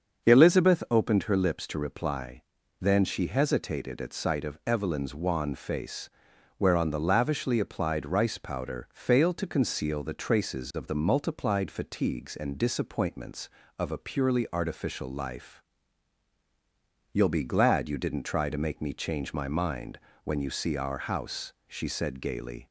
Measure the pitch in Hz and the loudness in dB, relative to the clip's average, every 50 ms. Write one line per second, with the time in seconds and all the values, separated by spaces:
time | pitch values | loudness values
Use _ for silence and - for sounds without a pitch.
0 | _ _ _ _ _ - 120 131 156 175 175 190 165 185 180 - - _ 120 113 | _ _ _ _ _ 8 10 12 10 10 8 6 6 6 4 4 2 _ 2 2
1 | 107 - 110 101 - - 101 95 92 87 78 - - - - 78 73 71 _ - | 4 6 2 2 4 4 2 4 4 2 0 -2 -8 -6 -4 -2 -2 -4 _ -2
2 | 82 76 71 67 64 62 64 67 _ _ _ _ _ _ _ _ - 98 98 101 | -2 -2 -2 -2 -6 -8 -12 -16 _ _ _ _ _ _ _ _ 2 4 4 4
3 | 95 - - - 90 78 95 131 147 143 - 117 - - 80 71 - - 64 60 | 4 2 2 -2 -2 0 2 0 2 2 0 -2 0 -2 -4 -4 -4 -6 -6 -6
4 | 64 62 - - - 90 78 76 73 76 73 - _ 117 120 107 101 90 78 71 | -8 -8 -8 -2 0 0 0 0 -2 -6 -8 -6 _ -2 0 0 0 0 0 0
5 | 69 65 67 76 85 90 85 80 76 73 69 - - - 82 67 55 55 - - | -2 -4 -4 -4 -2 0 0 0 0 -2 -4 -4 -4 -4 -4 -4 -4 -8 -10 -12
6 | - - _ _ _ _ _ _ _ _ _ _ 101 92 87 85 82 80 76 78 | -14 -16 _ _ _ _ _ _ _ _ _ _ 4 4 4 4 2 2 0 0
7 | 78 87 95 113 123 139 151 - - 139 123 113 98 - - - 87 80 80 78 | 2 4 4 4 4 2 -2 -2 0 0 0 0 0 -2 -2 -2 -2 0 0 -2
8 | - 71 85 101 117 110 - - - - 69 65 64 62 65 62 - _ _ - | -2 0 0 2 2 0 -2 -8 -10 -8 -6 -6 -6 -6 -8 -10 -10 _ _ -8
9 | - - 123 131 156 180 175 - - 170 - 143 123 - - - - 76 76 73 | 2 4 4 4 4 2 0 -2 -6 -2 2 0 0 0 0 -4 -2 -2 -2 -2
10 | 69 76 73 - - - 120 107 98 - - 65 64 64 - 80 73 - 78 76 | -4 -6 -8 -8 -2 0 0 0 2 -2 -6 -8 -8 -6 -8 -8 -6 -4 -2 0
11 | 78 92 117 147 - 175 143 - - 117 101 98 98 92 - - - _ - - | 2 2 2 0 0 -4 -6 -4 -2 0 0 0 -2 -4 -4 -8 -8 _ -6 -4
12 | 147 95 67 62 62 - - - 76 71 69 69 117 120 - - 139 - - - | -4 -2 -2 -4 -8 -12 -10 -6 -6 -6 -2 0 0 0 0 -2 -6 -4 -2 -2
13 | 101 85 - - 58 52 - - - - _ - - _ _ - 90 73 78 76 | -2 -2 -4 -8 -12 -12 -12 -14 -16 -16 _ -20 -20 _ _ -6 -4 -4 -4 -8
14 | _ - - 139 131 131 127 123 120 - - 87 85 80 80 - - 80 - - | _ -6 -2 0 2 2 2 2 0 0 -2 -2 -2 -2 -2 -4 -6 -6 -6 -6
15 | - 65 67 71 69 65 64 62 - - - - _ _ _ _ _ _ _ _ | -8 -6 -6 -6 -6 -6 -8 -10 -14 -18 -20 -20 _ _ _ _ _ _ _ _
16 | _ _ _ _ _ _ _ _ _ _ _ _ _ _ _ _ _ _ _ _ | _ _ _ _ _ _ _ _ _ _ _ _ _ _ _ _ _ _ _ _
17 | _ _ _ 101 104 87 80 80 67 64 90 95 117 127 101 76 65 73 73 71 | _ _ _ 4 4 4 4 0 -2 0 2 4 4 4 4 2 0 -2 -4 -2
18 | - 80 71 71 65 - - 82 76 73 69 73 76 78 71 _ 78 73 69 - | -2 -2 -2 -4 -4 -2 -2 0 0 0 -2 -2 -2 -2 -4 _ -6 -6 -6 -6
19 | - - 80 73 67 - - 76 71 69 73 85 90 85 69 60 57 53 52 - | -6 -4 -4 -4 -4 -4 -4 -6 -4 -2 -2 -2 -2 -2 -4 -6 -8 -12 -14 -16
20 | _ - _ _ _ - 78 73 69 69 - - - 87 73 67 67 67 69 67 | _ -20 _ _ _ -4 -2 -2 -2 -4 -4 -4 -4 -2 -2 -2 -4 -4 -6 -6
21 | - - 101 76 60 - - - - - _ _ _ _ - - - 73 - - | -6 -4 -4 -4 -4 -6 -10 -12 -12 -14 _ _ _ _ -10 -8 -6 -6 -4 -4
22 | 85 73 65 67 - 69 64 58 60 60 60 58 58 _ | -4 -4 -4 -6 -6 -6 -6 -6 -8 -8 -10 -12 -12 _